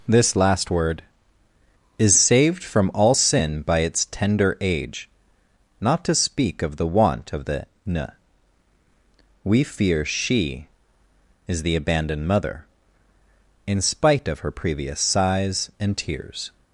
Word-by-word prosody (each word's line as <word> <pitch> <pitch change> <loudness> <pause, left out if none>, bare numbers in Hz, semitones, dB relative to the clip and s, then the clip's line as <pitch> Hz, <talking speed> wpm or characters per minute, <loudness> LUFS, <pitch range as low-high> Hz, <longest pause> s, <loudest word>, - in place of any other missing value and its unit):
This 115 0 +4
last 95 0 +2
word 80 -2 -2 1.0
is 105 -4 +8
saved 155 +9 +5
from 100 -3 0
all 105 +4 +5
sin 80 - +2
by 80 +2 0
its 80 +1 0
tender 100 -2 0
age, 90 -6 -4 0.7
not - - 0
to - - +1
speak - - 0
of 75 -3 -5
the 85 - -2
want 85 - +1
of 75 -3 -7
the - - -6 0.2
n. 80 -6 -4 1.4
We 110 +7 +3
fear 90 - -1
"she" 90 - -2 0.8
is 85 -3 -4
the 85 -1 0
abandoned 80 -1 -2
mother, 100 +3 -2 1.0
in 100 -1 -2
spite 145 - +2
of - - -6
her - - -6
previous 70 -2 -6
sighs 95 0 +1
and 100 0 -2
tears. - - -7
95 Hz, 130 wpm, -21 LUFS, 80-105 Hz, 1.4 s, is